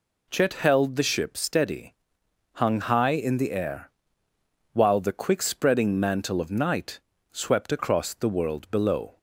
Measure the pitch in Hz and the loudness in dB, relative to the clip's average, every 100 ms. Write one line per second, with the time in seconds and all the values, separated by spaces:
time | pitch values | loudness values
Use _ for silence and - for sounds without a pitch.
0 | _ _ _ - 190 - 156 135 135 131 | _ _ _ -2 -2 2 4 4 2 0
1 | 143 - 78 - - 165 143 69 - _ | -2 -2 -4 -6 -2 0 0 -4 -12 _
2 | _ _ _ _ _ - 113 110 101 120 | _ _ _ _ _ 0 0 0 0 0
3 | 127 156 127 127 135 95 80 69 - _ | 2 0 -2 -2 -2 -2 -4 -8 -14 _
4 | _ _ _ _ _ _ _ 113 107 101 | _ _ _ _ _ _ _ 2 4 4
5 | 95 - - 190 - - 143 123 110 95 | 0 -4 -2 -2 -2 0 2 4 2 2
6 | 98 98 - 92 82 104 156 127 - - | 0 -2 -2 -4 -2 -2 -2 -2 -6 -18
7 | _ _ _ - - 113 - 147 - 92 | _ _ _ -12 0 0 0 -6 0 0
8 | - - 117 92 82 78 - 107 104 78 | 0 -4 -2 0 -2 -6 -4 0 0 0
9 | - _ | -4 _